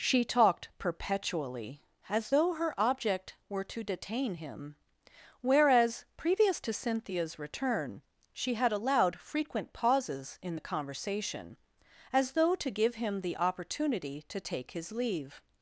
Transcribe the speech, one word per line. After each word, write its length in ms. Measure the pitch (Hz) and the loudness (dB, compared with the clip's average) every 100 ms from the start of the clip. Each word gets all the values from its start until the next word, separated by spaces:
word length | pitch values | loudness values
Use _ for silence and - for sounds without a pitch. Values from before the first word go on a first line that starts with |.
She 220 | - 254 | 2 2
talked 440 | 240 247 214 170 - _ | 2 6 6 4 -8 _
perpetually, 1040 | 185 170 - 196 - 170 131 123 107 143 _ _ - | -4 -4 -2 -2 0 -2 -2 -4 -8 -10 _ _ -2
as 220 | 214 220 | -2 2
though 240 | 285 339 | 4 4
her 200 | 320 330 - | 2 -2 2
object 580 | 220 262 220 190 - - _ | 0 2 0 -2 -4 -20 _
were 160 | 196 | -6
to 180 | 190 233 | -4 -6
detain 520 | 220 185 - 233 269 | -6 -6 -4 -4 -2
him; 440 | 170 156 110 143 147 _ _ _ - - _ | -4 -8 -8 -12 -14 _ _ _ -20 -20 _
whereas, 640 | 247 277 294 247 233 - - - | 2 6 8 6 4 0 -16 -6
previous 420 | 320 370 415 330 | -2 4 4 2
to 140 | - | -4
Cynthia's 640 | 214 240 226 - 180 165 - | -4 -2 -4 -2 -2 -2 -6
return, 640 | 147 - 262 208 139 101 _ _ _ | -10 -4 0 0 -2 -8 _ _ _
she 180 | - 254 | -8 -4
had 200 | 220 240 | 0 2
allowed 460 | 208 233 277 190 - | 2 2 4 4 2
frequent 540 | - 302 294 220 - | -6 -4 -2 -4 -6
pauses 680 | - 233 269 - 139 131 - | 0 2 2 0 -6 -8 -10
in 140 | 180 | -6
the 80 | 160 | -6
conversation, 960 | - 165 139 135 - 202 208 117 85 - _ _ _ - - | -4 -4 -4 -6 -4 -4 -4 -8 -10 -16 _ _ _ -20 0
as 200 | 269 254 | 0 2
though 240 | - 330 | 2 2
to 160 | 349 254 | 2 -2
give 240 | 202 226 | 0 0
him 260 | 226 226 202 | 2 -2 -2
the 160 | 180 - | -4 0
opportunity 880 | 180 180 175 - 302 214 143 143 - | 0 0 -8 -2 0 0 -4 -8 -8
to 120 | 202 | -10
take 300 | - 151 120 | -6 -6 -6
his 200 | 175 165 | -8 -6
leave. 520 | 226 247 175 135 - _ _ | -4 -2 -2 -6 -14 _ _